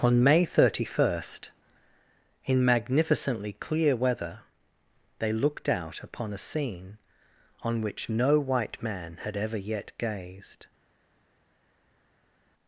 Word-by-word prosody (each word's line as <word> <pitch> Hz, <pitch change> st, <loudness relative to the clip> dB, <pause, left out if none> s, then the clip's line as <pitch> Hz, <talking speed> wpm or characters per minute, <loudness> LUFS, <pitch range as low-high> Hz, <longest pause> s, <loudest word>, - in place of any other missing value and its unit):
On 120 Hz, 0 st, +6 dB
May 155 Hz, +6 st, +7 dB
thirty -, -, +3 dB
first -, -, -2 dB, 0.9 s
in 130 Hz, -1 st, +3 dB
magnificently 125 Hz, -3 st, +2 dB
clear 155 Hz, +1 st, +1 dB
weather 120 Hz, -9 st, -1 dB, 0.8 s
they 110 Hz, -1 st, 0 dB
looked 145 Hz, +7 st, 0 dB
out 80 Hz, -3 st, -2 dB
upon 110 Hz, -3 st, -7 dB
a 100 Hz, -, -6 dB
scene 105 Hz, -, -4 dB, 0.6 s
on 115 Hz, -1 st, -1 dB
which 105 Hz, +1 st, -4 dB
no 125 Hz, +7 st, +4 dB
white 130 Hz, -6 st, -2 dB
man 90 Hz, -7 st, -6 dB
had 105 Hz, +2 st, -6 dB
ever 110 Hz, +2 st, -2 dB
yet 105 Hz, +1 st, -5 dB
gazed. 100 Hz, -4 st, -6 dB
115 Hz, 110 wpm, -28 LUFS, 100-130 Hz, 0.9 s, May